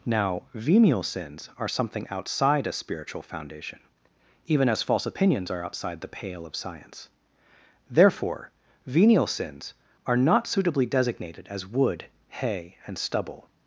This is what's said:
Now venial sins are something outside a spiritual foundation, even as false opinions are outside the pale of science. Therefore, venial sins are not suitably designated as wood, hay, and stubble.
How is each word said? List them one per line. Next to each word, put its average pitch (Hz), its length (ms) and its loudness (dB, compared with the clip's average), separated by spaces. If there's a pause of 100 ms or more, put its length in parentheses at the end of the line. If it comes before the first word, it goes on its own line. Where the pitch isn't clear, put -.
Now 101 380 2 (100)
venial 135 500 4
sins 78 540 -10
are 110 120 -4
something 110 420 -4
outside 135 560 0
a 90 60 -4
spiritual 80 500 -8
foundation, 78 580 -12 (680)
even 139 220 2
as 110 140 0
false 113 240 0
opinions 120 440 0
are 87 140 -4
outside 87 360 -8
the - 80 -10
pale 90 380 -10
of 80 100 -10
science. - 520 -12 (840)
Therefore, 123 640 4 (340)
venial 165 400 6
sins 73 480 -8 (320)
are 123 100 2
not 170 300 4
suitably 143 400 0
designated 110 640 -2
as 98 160 -8
wood, 110 400 0 (220)
hay, 95 480 -6 (100)
and 98 120 -8
stubble. - 500 -6 (180)